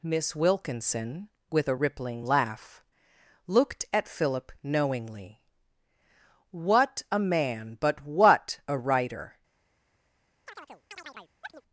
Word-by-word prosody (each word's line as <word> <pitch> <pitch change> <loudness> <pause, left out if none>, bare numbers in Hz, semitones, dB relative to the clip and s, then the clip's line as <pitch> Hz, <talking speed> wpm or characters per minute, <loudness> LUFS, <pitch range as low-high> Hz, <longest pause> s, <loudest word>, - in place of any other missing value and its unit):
Miss 160 -1 -2
Wilkinson 150 - -1 0.2
with 155 -3 +1
a 130 - +1
rippling 125 -3 -4
laugh 125 -5 -1 0.6
looked 240 +9 +2
at 210 0 +1
Philip 135 -5 -3
knowingly. 120 -9 -4 1.1
What 225 +11 +2
a 205 - +2
man, 130 - -2
but 150 +1 -1
what 190 +9 +5
a 140 0 -2
writer! 125 -2 -2
145 Hz, 85 wpm, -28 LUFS, 120-170 Hz, 1.1 s, what